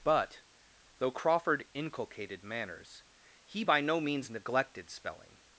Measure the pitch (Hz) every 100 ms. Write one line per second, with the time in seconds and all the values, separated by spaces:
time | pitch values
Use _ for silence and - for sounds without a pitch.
0 | 151 151 98 - - - - - - -
1 | 131 127 165 165 165 147 - 135 156 143
2 | 110 - 98 95 104 117 101 82 - -
3 | - - - - - 202 170 147 147 165
4 | 147 143 123 113 113 127 135 - 90 -
5 | 98 82 - - -